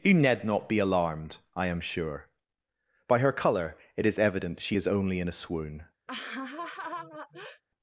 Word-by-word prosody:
You 195 -1 +8
need 130 - +5
not 105 -1 0
be 110 -1 +2
alarmed, 85 -5 0 0.2
I 95 +1 0
am 85 -1 -3
sure. 80 -5 -3 0.8
By 120 -1 +6
her 135 +1 +4
colour 130 - +1 0.2
it - - -1
is 105 -3 +4
evident 95 -4 +1
she 105 - +1
is 100 - +2
only 95 -2 +1
in 90 - -3
a - - -4
swoon. 80 -2 -1
95 Hz, 155 wpm, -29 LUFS, 85-105 Hz, 0.8 s, You